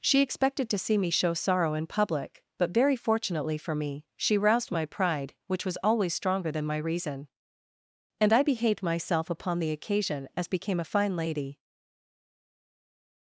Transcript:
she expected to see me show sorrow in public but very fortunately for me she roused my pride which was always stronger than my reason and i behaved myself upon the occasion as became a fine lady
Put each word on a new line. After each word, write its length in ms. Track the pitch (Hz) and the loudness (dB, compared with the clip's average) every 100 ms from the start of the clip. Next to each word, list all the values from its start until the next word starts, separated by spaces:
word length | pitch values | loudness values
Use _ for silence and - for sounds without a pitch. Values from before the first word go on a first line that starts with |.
she 180 | - 269 | 4 2
expected 480 | 277 - 269 - 240 | 2 0 0 0 -2
to 80 | 196 | -2
see 180 | - 214 | 0 0
me 140 | 180 | 2
show 220 | - 175 | 0 0
sorrow 420 | 170 - 185 165 | 0 0 2 2
in 120 | 156 160 | 0 -2
public 560 | - 208 151 139 - _ _ | -2 0 -2 -4 -14 _ _
but 140 | 175 | 0
very 240 | 190 277 | 4 2
fortunately 600 | 262 - 220 - 170 156 156 | 2 0 0 0 -2 -2 -4
for 180 | - | -2
me 300 | 151 147 143 _ _ | -2 -2 -6 _ _
she 200 | - 208 | 0 2
roused 340 | 208 240 - | 4 2 0
my 140 | 175 | -2
pride 500 | 156 - 185 151 139 _ _ | -4 -2 0 0 -6 _ _
which 160 | 185 | -4
was 140 | 190 170 | -2 -2
always 300 | 208 226 185 | 0 2 0
stronger 380 | - 190 190 165 | 0 -2 0 -2
than 140 | 151 | -2
my 120 | 151 151 | -2 -2
reason 500 | 160 170 165 139 139 _ _ _ _ _ _ _ _ _ | -2 -2 -4 -8 -12 _ _ _ _ _ _ _ _ _
and 140 | 214 | 4
i 100 | 226 | 6
behaved 400 | 285 233 226 208 | 4 2 2 2
myself 460 | 175 170 - 165 160 | 0 -2 0 -2 0
upon 300 | 165 185 175 | -4 -2 -2
the 120 | 160 | -2
occasion 560 | 151 - 208 - 143 139 | -4 -2 -2 0 -4 -4
as 120 | - 175 | -6 -4
became 320 | 180 - 175 | -4 -2 -2
a 40 | |
fine 320 | 165 202 202 | 0 0 0
lady 440 | 175 165 151 139 143 _ _ _ _ _ _ _ _ _ _ _ _ _ _ _ _ | 0 -2 -4 -6 -10 _ _ _ _ _ _ _ _ _ _ _ _ _ _ _ _